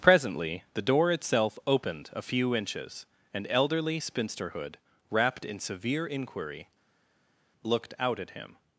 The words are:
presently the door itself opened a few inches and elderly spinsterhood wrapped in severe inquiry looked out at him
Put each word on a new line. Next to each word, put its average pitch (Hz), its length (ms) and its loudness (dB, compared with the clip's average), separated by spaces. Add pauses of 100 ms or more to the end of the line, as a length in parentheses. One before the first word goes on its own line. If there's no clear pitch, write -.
presently 92 600 4 (100)
the 110 80 -2
door 147 300 4
itself 117 560 0
opened 101 460 0
a - 100 -6
few 127 320 0
inches 98 500 -6 (300)
and 101 160 -4
elderly 160 480 2
spinsterhood 87 760 -6 (340)
wrapped 117 340 2
in 104 160 -8
severe 120 460 -4
inquiry 95 640 -8 (960)
looked 113 340 0
out 127 220 -2
at 90 120 -8
him 57 260 -14 (220)